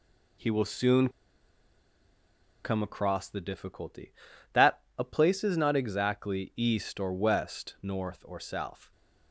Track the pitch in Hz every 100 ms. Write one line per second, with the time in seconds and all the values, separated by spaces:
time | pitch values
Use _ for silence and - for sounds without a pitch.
0 | _ _ _ _ 117 107 101 - 123 127
1 | 131 - _ _ _ _ _ _ _ _
2 | _ _ _ _ _ _ - 110 107 -
3 | 101 95 - 101 90 - 92 - 82 -
4 | - _ - - _ 120 131 - _ -
5 | 131 - 160 190 214 170 147 143 123 95
6 | 101 104 101 95 98 - 120 110 - -
7 | 95 92 110 98 76 - - - 98 95
8 | 92 90 - 87 - 87 67 - - _
9 | _ _ _